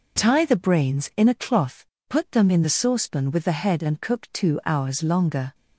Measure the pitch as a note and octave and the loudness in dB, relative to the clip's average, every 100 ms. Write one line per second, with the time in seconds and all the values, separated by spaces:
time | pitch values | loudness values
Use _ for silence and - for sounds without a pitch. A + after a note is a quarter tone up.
0 | _ - A3 C#4+ E4 G3 F#3 E3+ C3+ C3+ | _ -2 2 2 2 0 2 0 0 -2
1 | - - A3 B3 - A3+ C3 - _ _ | -4 2 2 2 -2 0 -2 -8 _ _
2 | _ C#4+ - A#3+ F#3+ F3 D#3 - B3 A#3+ | _ -4 0 2 4 4 2 0 0 -2
3 | - C#3+ C3+ E3 E3+ D#3 G3 E3 D3+ D3+ | -4 -4 -2 -2 -2 -2 0 0 -2 -4
4 | - A#3+ - - F#3 C#3+ - D3 C3+ C3+ | -4 -6 -6 -2 -2 -2 -2 -2 -2 -4
5 | D#3+ F3+ E3+ C#3 C3 _ _ | -2 0 0 -2 -6 _ _